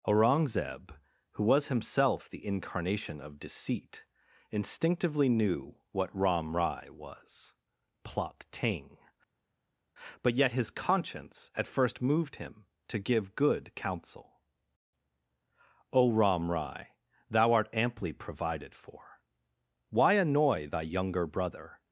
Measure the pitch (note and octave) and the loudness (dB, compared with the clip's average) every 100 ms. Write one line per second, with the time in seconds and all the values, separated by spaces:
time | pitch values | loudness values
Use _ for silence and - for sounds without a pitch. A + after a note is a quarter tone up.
0 | - G#2+ A2+ D3 D3+ G2+ C#2 C2 D#2 - | 2 4 6 4 2 -2 -4 -10 -14 -20
1 | _ _ _ - G#2+ C#3 C#3+ B2 - - | _ _ _ -2 4 4 2 -4 -2 0
2 | C3+ F2 - F#2 G#2 G2 - F#2 F2 G2+ | 2 0 -6 -10 -4 -4 -4 -4 -2 -4
3 | - D2+ D2 D2 D2 - - B2 _ - | -6 -10 -12 -12 -14 -10 -6 -6 _ -20
4 | _ _ _ _ _ G#2+ G#2 - E3 F3 | _ _ _ _ _ -6 -6 -2 0 0
5 | E3+ D3 C#3 A#2 G#2 D#2 C#2 - _ F#2+ | -2 2 2 4 2 0 -6 -18 _ -4
6 | F#2 F#2+ F#2+ E2+ D#2 E2 E2+ C#2 C2+ D2+ | -2 0 2 2 0 0 0 -2 -12 -14
7 | D2 - _ - - _ _ _ _ _ | -14 -16 _ -20 -20 _ _ _ _ _
8 | - - E2+ - - - A#2 F2 C#2 - | -8 -6 -6 -10 -18 -4 -2 -2 -8 -20
9 | _ _ _ _ _ _ _ _ _ - | _ _ _ _ _ _ _ _ _ -20
10 | - - B2+ A#2+ C3 B2 A#2 - - F#3 | -20 -2 0 2 2 2 -2 -4 0 0
11 | E3 - C#2 - - - - - B2 - | 0 -12 -14 -20 -10 -6 -4 0 0 2
12 | B2+ D#3 D3 - C#2 - _ _ - A2 | 0 0 -2 -8 -12 -14 _ _ -8 -6
13 | G2 A#2 G2 - C#3+ F2 C#2 - G2 F2+ | 0 0 0 0 0 0 -6 -8 -4 -6
14 | - - - _ _ _ _ _ _ _ | -8 -20 -20 _ _ _ _ _ _ _
15 | _ _ _ _ _ _ _ _ _ C3 | _ _ _ _ _ _ _ _ _ 4
16 | B2 A2 G2+ F2 E2+ E2+ C#2+ - - _ | 4 6 4 4 2 -2 -2 -10 -16 _
17 | _ _ _ A2 A#2 A#2 G#2 A2+ A#2+ - | _ _ _ 2 6 4 2 0 0 -2
18 | F2+ D2+ - D#2 E2 D#2+ C#2+ - - - | -6 -6 -12 -6 -4 -4 -8 -16 -20 -20
19 | - - _ _ _ _ _ _ _ G#2+ | -20 -20 _ _ _ _ _ _ _ 2
20 | D3 G#3 E3+ C#3+ D3+ F2+ D2+ E2 D#2+ F2+ | 4 4 4 4 2 2 -2 -4 -2 -2
21 | F#2+ F2+ E2 F#2+ F2+ - D#2+ - _ | 0 0 -2 -2 -4 -4 -16 -20 _